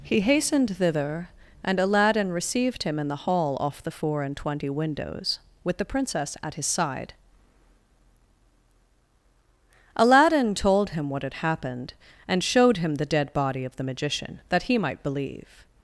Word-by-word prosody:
He 215 - +1
hastened 275 - +3
thither, 165 -1 -1 0.3
and 190 0 0
Aladdin 205 +1 +3
received 235 +9 -1
him 155 -3 -3
in 150 -1 -3
the 145 - -4
hall 160 -4 -1
off 145 -1 -4
the 165 - -6
four 150 -2 -3
and 140 0 -6
twenty 145 -1 -5
windows, 155 +5 -3 0.2
with 180 0 -3
the 205 - -1
Princess 250 - -3
at 155 -1 -8
his 145 - -4
side. - - -1 2.8
Aladdin 260 0 +7
told 195 +1 +3
him 150 -3 -5
what 140 0 -5
had 135 -2 -7
happened, 135 -5 -4 0.3
and 185 -1 +1
showed 245 +3 +5
him 165 -2 -1
the 150 +1 -3
dead 145 -3 0
body 135 -2 -1
of 130 0 -10
the 135 - -6
magician, 130 +2 -4
that 180 -1 +1
he 250 -2 +2
might 210 - -3
believe. 140 -2 -7
165 Hz, 155 wpm, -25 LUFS, 145-205 Hz, 2.8 s, Aladdin